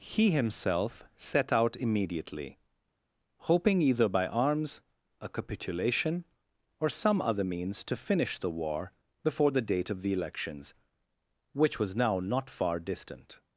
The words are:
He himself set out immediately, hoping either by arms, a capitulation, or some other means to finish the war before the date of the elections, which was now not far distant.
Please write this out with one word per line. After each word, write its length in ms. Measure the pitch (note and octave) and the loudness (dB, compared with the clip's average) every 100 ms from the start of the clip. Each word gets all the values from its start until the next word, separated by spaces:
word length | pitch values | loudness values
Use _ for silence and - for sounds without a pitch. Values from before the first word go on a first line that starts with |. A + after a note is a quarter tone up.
He 280 | - - A3 | -4 2 4
himself 720 | D#3 A2+ - G2 F2 A2 - - | 4 0 0 2 2 0 -4 -20
set 380 | _ - D3 C3 | _ -2 0 2
out 220 | A#2 A#2 | 2 2
immediately, 800 | - A#2+ G#2+ F#2 E2+ - D#2 C#2 - _ _ _ _ _ _ _ _ - | 2 0 0 0 -2 -6 -8 -8 -12 _ _ _ _ _ _ _ _ 2
hoping 320 | E3+ G3+ F#3+ | 2 4 4
either 300 | D3 A#2+ A2 | 4 4 4
by 160 | F#2 F#2 | 4 2
arms, 560 | A2 C3+ D3+ D3+ - _ _ _ _ | 0 0 0 -4 -6 _ _ _ _
a 60 | G#2+ | -8
capitulation, 960 | - - G#2+ - F2 A2 A#2 D#3+ F3 - _ _ _ _ _ | -8 -6 -8 -4 -2 0 0 -2 -4 -8 _ _ _ _ _
or 100 | D#3 | -2
some 320 | - G#3+ G3+ | 0 2 2
other 220 | A2+ G2+ | 2 0
means 380 | F#2 F2 F2+ G2+ | 0 -2 -4 -6
to 120 | - B2 | -4 -6
finish 420 | - F#3+ B2+ - | 0 0 0 -2
the 120 | F2 | -4
war 420 | E2 D#2 D2+ F2+ _ _ _ | -2 -2 -4 -6 _ _ _
before 280 | D#3 - D3 | -4 2 4
the 100 | C3+ | 4
date 280 | A2 F#2 - | 2 0 0
of 120 | F#2+ | -2
the 100 | G2 | -2
elections, 600 | F#2+ E2 - - D2 C#2 - _ _ _ _ _ _ _ | -2 -4 -6 -8 -8 -12 -16 _ _ _ _ _ _ _
which 260 | C#3 D3+ - | 2 2 2
was 160 | G2+ G2 | -2 0
now 240 | A#2+ F#2+ | 0 0
not 300 | F#2 B2+ C3 | 0 -2 -4
far 280 | - F2+ E2+ | -2 -2 0
distant. 640 | E2+ F2+ - B1+ C2 - _ | -4 -8 -8 -14 -16 -20 _